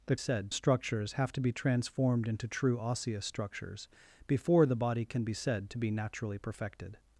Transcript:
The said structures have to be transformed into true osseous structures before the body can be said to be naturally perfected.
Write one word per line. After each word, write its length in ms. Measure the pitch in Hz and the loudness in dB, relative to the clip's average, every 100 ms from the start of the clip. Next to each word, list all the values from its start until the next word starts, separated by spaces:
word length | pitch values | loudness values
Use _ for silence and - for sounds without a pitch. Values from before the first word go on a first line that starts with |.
| - | 0
The 80 | 131 | 0
said 360 | - 117 101 | 0 -2 -2
structures 600 | - 147 127 - 113 104 | 0 2 2 2 -2 -2
have 180 | - 131 | -2 -2
to 80 | - | 0
be 120 | 127 | 0
transformed 760 | 120 139 123 - - 127 120 113 | 2 2 2 0 2 2 4 0
into 180 | 113 117 | -2 -4
true 320 | - 131 120 | 0 0 2
osseous 480 | 113 123 - 104 - | -2 -2 -2 -4 -4
structures 640 | - 101 - 92 101 - - - - - | -6 -6 -8 -10 -12 -14 -20 -20 -20 -2
before 380 | 135 - 170 143 | 0 4 6 6
the 100 | 117 | 4
body 280 | 120 120 | 2 0
can 200 | 113 123 | -2 -2
be 100 | 110 | -2
said 360 | 107 - 107 101 | -2 -2 -2 -4
to 80 | 120 | -2
be 120 | 113 | 0
naturally 480 | 107 107 - 107 101 | 0 -4 -6 -6 -6
perfected. 600 | - - 104 - 101 101 _ | -8 -6 -8 -8 -14 -14 _